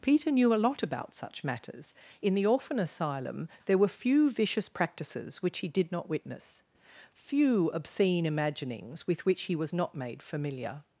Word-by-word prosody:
Peter 300 +3 +4
knew 250 -4 +6
a - - +5
lot 240 +6 +2
about - - -4
such - - -11
matters; - - -7 0.3
in 200 -2 +2
the 200 +1 +2
orphan 260 +4 +2
asylum 155 -4 -3 0.2
there 195 - +5
were 205 +2 +6
few 285 +9 +4
vicious 215 -4 +1
practices 175 -3 -4
which 180 -1 -1
he - - -4
did 180 +1 0
not 175 -1 -5
witness, 155 -1 -7 0.5
few 260 - +3
obscene 170 +2 +1
imaginings 150 -2 -3
with 175 -2 -1
which 185 -1 +3
he 185 -2 -1
was 160 0 -3
not 175 -1 -1
made 125 -5 -8
familiar. 145 -2 -6
180 Hz, 170 wpm, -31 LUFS, 155-220 Hz, 0.5 s, knew